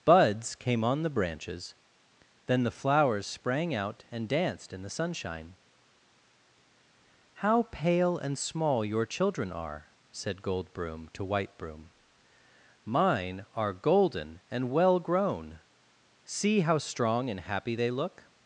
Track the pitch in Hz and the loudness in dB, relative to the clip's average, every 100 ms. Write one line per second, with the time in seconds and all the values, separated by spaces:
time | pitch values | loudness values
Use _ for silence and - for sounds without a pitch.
0 | - 185 135 107 120 - 123 117 113 143 | 8 8 8 2 -6 -6 0 2 2 0
1 | 165 131 87 78 - 87 - - _ _ | -2 0 -2 -2 -8 -10 -12 -18 _ _
2 | _ _ _ _ - 127 120 - 135 143 | _ _ _ _ -2 0 0 -2 2 4
3 | 143 104 98 - 127 135 170 117 101 - | 4 0 -4 -6 -4 -2 -2 -4 -4 -8
4 | - 117 110 143 175 87 - 95 98 - | -12 -8 -2 -2 -2 -6 -12 -12 -10 -6
5 | 170 165 92 82 80 92 _ _ _ _ | -6 -6 -8 -10 -12 -20 _ _ _ _
6 | _ _ _ _ _ _ _ _ _ _ | _ _ _ _ _ _ _ _ _ _
7 | _ _ _ - 202 233 226 - 160 175 | _ _ _ -4 2 2 2 -2 2 4
8 | 180 175 139 139 - 160 156 123 107 110 | 2 0 -4 -4 -4 -2 2 2 2 0
9 | 113 - 196 180 98 85 80 76 - _ | -2 0 0 0 -6 -6 -8 -10 -14 _
10 | _ - 107 90 101 92 87 - 82 80 | _ -8 -8 -4 -2 -2 -4 -6 -6 -6
11 | 80 - 95 101 98 - 82 78 80 _ | -12 -10 -2 -2 -2 -10 -14 -12 -20 _
12 | _ _ _ _ _ _ _ _ - 131 | _ _ _ _ _ _ _ _ -2 2
13 | 190 120 92 95 104 - 107 92 147 190 | 2 2 -2 -8 -8 -4 -2 0 4 4
14 | 185 90 78 82 _ 120 127 143 185 180 | 4 0 -8 -14 _ -4 0 4 6 4
15 | 165 180 202 95 78 82 _ _ _ _ | 2 0 0 -4 -8 -16 _ _ _ _
16 | _ _ - - 208 214 160 156 - - | _ _ -12 -2 2 2 2 0 0 0
17 | 117 117 131 95 90 98 - 113 120 123 | 0 2 -2 -6 -4 -6 -4 -2 -2 -2
18 | 180 - - _ | -6 -8 -20 _